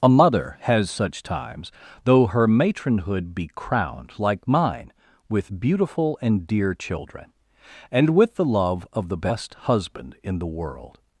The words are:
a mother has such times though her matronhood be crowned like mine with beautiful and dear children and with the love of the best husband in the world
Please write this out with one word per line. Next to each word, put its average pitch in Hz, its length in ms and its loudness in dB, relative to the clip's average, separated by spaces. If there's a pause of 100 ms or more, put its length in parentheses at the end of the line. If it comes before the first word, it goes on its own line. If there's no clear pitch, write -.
a 131 60 8
mother 131 520 4
has 110 280 0
such - 320 -6
times - 500 -10 (340)
though 127 200 8
her 113 220 2
matronhood 101 880 0
be 87 180 -6
crowned 82 640 -6
like 104 300 -2
mine 127 440 0 (380)
with 101 300 -4
beautiful 160 640 -2
and 104 240 0
dear 101 260 0
children - 600 -10 (580)
and 139 180 4
with 196 240 4
the 185 120 0
love 92 480 0
of 92 160 -4
the 90 80 -4
best 98 360 -4
husband - 720 -4
in 92 160 -4
the 85 80 -6
world 71 520 -10 (200)